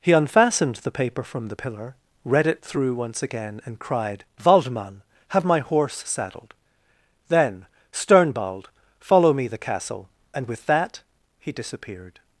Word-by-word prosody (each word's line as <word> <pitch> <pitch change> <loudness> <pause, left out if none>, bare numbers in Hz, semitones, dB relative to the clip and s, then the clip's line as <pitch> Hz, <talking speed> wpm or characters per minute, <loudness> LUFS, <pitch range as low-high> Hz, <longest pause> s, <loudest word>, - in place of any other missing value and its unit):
He 175 - +4
unfastened 160 - +4
the - - -7
paper 130 -1 -4
from 120 -3 -9
the 105 - -10
pillar, 115 +2 -10 0.3
read 145 +5 +3
it 160 - -1
through 130 -2 -2
once 120 0 -6
again, 110 -5 -8
and 115 -5 -13
cried, 105 -8 -5 0.2
"Waldmann! 120 - +3 0.3
have 195 -1 +1
my 170 -3 +3
horse 150 -1 -1
saddled!" - - -6 0.7
then, 135 - +2 0.3
"Sternbald, 125 - +3 0.3
follow 175 -4 +6
me 130 -3 -3
the 110 -1 -10
castle!" 95 -3 -7 0.2
and 140 -3 -6
with 115 -1 -10
that - - +1 0.4
he - - -9
disappeared. 90 -2 -12
125 Hz, 145 wpm, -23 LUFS, 110-155 Hz, 0.7 s, follow